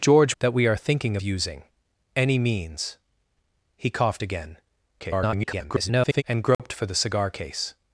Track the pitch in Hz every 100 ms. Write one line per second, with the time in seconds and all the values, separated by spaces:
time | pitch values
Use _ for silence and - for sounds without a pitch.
0 | - 151 143 - 123 123 117 107 - 147
1 | 117 101 98 95 87 71 - _ _ _
2 | _ - 131 131 120 107 82 76 - -
3 | _ _ _ _ _ _ _ _ 123 -
4 | 117 - 98 90 78 82 _ _ _ _
5 | - 95 98 101 110 95 76 - - 123
6 | 127 143 - 117 107 127 - - 101 92
7 | 113 104 98 - 76 - - - _